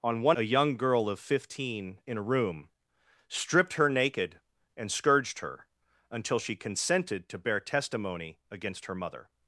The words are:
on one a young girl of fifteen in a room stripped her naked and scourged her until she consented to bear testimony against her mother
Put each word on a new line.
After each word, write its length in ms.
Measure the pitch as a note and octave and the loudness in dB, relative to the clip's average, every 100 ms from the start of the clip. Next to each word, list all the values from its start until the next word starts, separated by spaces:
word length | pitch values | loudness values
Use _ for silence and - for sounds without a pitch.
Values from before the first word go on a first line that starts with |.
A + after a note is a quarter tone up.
on 180 | A#2 A#2 | 0 2
one 160 | B2+ D#3 | 4 4
a 80 | |
young 340 | A2 B2+ D3 B2 | 4 4 4 2
girl 320 | C3 B2 G#2 | 2 2 2
of 100 | G2 | -4
fifteen 800 | - C3+ - - C3 G#2+ F#2+ G2 - | -2 -2 -2 -10 -8 -6 -8 -12 -8
in 120 | A2+ | -6
a 40 | |
room 480 | G#2 C3 G#2+ D#2+ D2 _ _ _ _ _ _ | 0 2 2 -2 -12 _ _ _ _ _ _
stripped 460 | - - E3 F3+ | -8 2 4 4
her 160 | - D3 | 4 4
naked 500 | C3 C3+ A2 F2+ - _ _ _ - | 4 2 2 -4 -4 _ _ _ -10
and 140 | A2 | -6
scourged 480 | - D3 C#3+ B2+ - | 0 6 4 4 -8
her 280 | D2+ C2+ - _ _ _ _ | -10 -12 -18 _ _ _ _
until 260 | A#2 - A#2+ | -8 -2 -2
she 180 | - A2 | -2 -6
consented 720 | A2+ G2 - F3+ F3+ F#2+ - | -4 -4 2 0 0 -6 -6
to 80 | G#2 | -6
bear 220 | A#2 G#2 | -2 -2
testimony 760 | - C#3+ - A#2 G2+ F2 E2 - _ | 0 -2 -2 -4 -4 -6 -8 -14 _
against 340 | G2+ G2+ F#2+ - | -8 -8 -8 -8
her 100 | F#2+ | -6
mother 340 | F2 B1+ - _ | -8 -10 -18 _